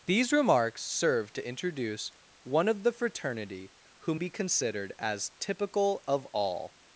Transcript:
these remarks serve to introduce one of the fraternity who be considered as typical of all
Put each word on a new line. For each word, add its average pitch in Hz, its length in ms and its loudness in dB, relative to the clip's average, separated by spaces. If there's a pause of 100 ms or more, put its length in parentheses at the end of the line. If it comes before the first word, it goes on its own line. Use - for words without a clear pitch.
these 240 260 4
remarks 151 500 4
serve 123 500 0
to - 140 -6
introduce 127 640 -4 (300)
one 151 260 2
of 214 140 0
the 233 100 4
fraternity 110 800 -6 (280)
who 160 160 -2
be 165 160 -4
considered 107 680 -2
as 107 420 -4
typical 196 680 0
of 139 200 0
all 98 500 -2 (200)